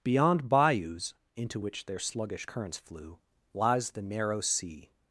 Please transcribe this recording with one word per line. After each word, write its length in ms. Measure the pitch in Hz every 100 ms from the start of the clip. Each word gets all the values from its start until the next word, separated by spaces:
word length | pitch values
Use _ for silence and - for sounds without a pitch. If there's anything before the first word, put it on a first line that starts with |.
Beyond 460 | 127 127 160 175 131
bayous, 640 | 135 151 120 82 85 - _ _
into 240 | - 117 113
which 260 | 101 -
their 160 | - 92
sluggish 460 | - 117 107 92
currents 340 | - 123 101 -
flew, 420 | - 82 78 85 _ _ _
lies 380 | 101 113 123 120
the 100 | -
Narrow 400 | 101 107 107 107
Sea. 480 | - - 87 76 - _ _